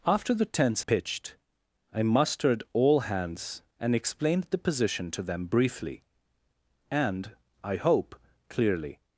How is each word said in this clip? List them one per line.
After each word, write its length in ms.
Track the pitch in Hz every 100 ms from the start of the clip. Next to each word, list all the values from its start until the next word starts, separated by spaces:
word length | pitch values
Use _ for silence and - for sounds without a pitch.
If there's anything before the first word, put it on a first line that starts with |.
After 280 | - 208 -
the 140 | 226 220
tents 340 | - 131 110
pitched 560 | - 104 - - - - _ _ _ _ _
I 80 | 107
mustered 640 | 113 120 147 - 143 117 -
all 280 | 117 135 151
hands 600 | 110 98 87 85 - - _ _
and 160 | 120 117
explained 480 | - - 151 180
the 140 | 180 180
position 520 | - 135 107 - 87
to 100 | -
them 240 | 92 87 90
briefly 580 | 117 127 - 80 - _ _ _ _ _ _ _ _ _
and, 440 | 143 127 95 104 - _ _
I 120 | 101 98
hope, 380 | 165 139 - - _ _ _
clearly. 500 | - 110 87 73 - _